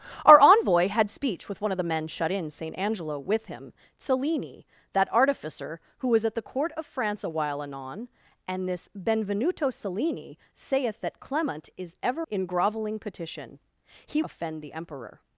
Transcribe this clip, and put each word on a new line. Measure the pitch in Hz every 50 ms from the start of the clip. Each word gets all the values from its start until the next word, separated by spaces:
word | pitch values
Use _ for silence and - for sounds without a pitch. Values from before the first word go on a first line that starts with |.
| - - - - -
Our | 285 302 285
envoy | 269 311 403 466 359 220 175 170 175 202
had | 190 226 214 208
speech | - - - 269 185 - - -
with | 196 -
one | 202 208
of | 190
the | 180 175
men | 170 160 160 156
shut | 156 - - 165 160
in | 185 196 170 151
Saint | - - 160 160 156
Angelo | - 190 214 226 190 165 156 147 143
with | 139 156 208 220 -
him, | - 151 113 135 127 - _ _ _ _
Cellini, | _ - - 277 254 262 302 330 277 165 139 127 - - _ _ _ _ _ -
that | 190 196 - -
artificer | 226 262 269 269 - - 156 - - 139 143 160 - _ _ _ _
who | - 254
was | 233 226 196
at | 226 -
the | -
court | - - - 254 294 339 -
of | - 302
France | - - 285 226 208 208 - -
a | 175
while | 156 160 151 147 143 143
anon, | 147 143 139 135 135 131 139 190 247 - _ _ _ _ _ _ _
and | - 185 185 185
this | 180 180 175 - - _
Benvenuto | 202 175 220 220 220 214 185 202 202 240 349 381 - 320 262
Cellini | 233 - - 196 180 196 277 339 254 156 143 139 147 _ _ _ _
saith | - - - 269 269 269 226 208 _
that | - 170 _ _
Clement | - - 262 311 330 226 147 156 - - _
is | - 180 165 - _
ever | - 226 262 320 330
in | _ 214 190 190
groveling | 170 180 175 180 214 214 220 220 214 220 208
petition.,. | - 208 - - 165 160 - 156 131 - - - _ _ _ _ _ _ - - -
He | - - 294
offend | - - - _ 175 160 160 156
the | 156 139
emperor." | - 160 170 - 147 135 117 - - - _ _ _